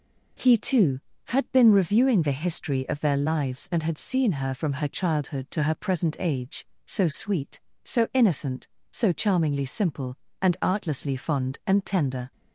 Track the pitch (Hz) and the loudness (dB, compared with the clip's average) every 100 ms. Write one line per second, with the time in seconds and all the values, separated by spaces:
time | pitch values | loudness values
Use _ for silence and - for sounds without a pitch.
0 | _ _ _ - 254 226 - 262 160 131 | _ _ _ 0 4 4 4 4 2 0
1 | _ - - 254 - 262 233 202 175 208 | _ -20 -2 -2 2 4 6 6 4 2
2 | 262 214 151 135 170 - - 135 131 143 | 4 2 2 0 -2 -4 -2 -4 -2 -2
3 | 147 139 143 160 135 127 - 170 156 156 | 0 0 0 0 -2 -4 -4 -2 -2 -2
4 | - 262 254 143 135 135 151 139 147 - | 0 0 0 0 -4 -2 -4 -2 -4 -2
5 | 180 151 139 139 131 - 147 160 - 180 | -2 -2 -2 -6 -4 -2 -2 -2 -2 0
6 | 165 - 170 131 123 - - - - - | -2 -2 -4 -2 -6 -10 -14 -20 -4 0
7 | 175 - - 185 135 - _ _ - - | 0 0 -2 -4 -4 -14 _ _ -4 -2
8 | 226 262 220 156 135 127 - _ _ - | 0 2 2 2 -4 -6 -10 _ _ -2
9 | 202 170 214 180 156 143 135 - 185 - | 0 0 0 2 0 0 -2 0 -2 -2
10 | 127 127 - _ 185 170 180 202 165 143 | -8 -8 -18 _ -2 0 -2 -2 -2 -2
11 | 143 131 - 139 127 - - 196 - 190 | -2 -4 -2 -2 -2 -6 -2 -2 0 -2
12 | 139 127 123 _ _ | -2 -4 -10 _ _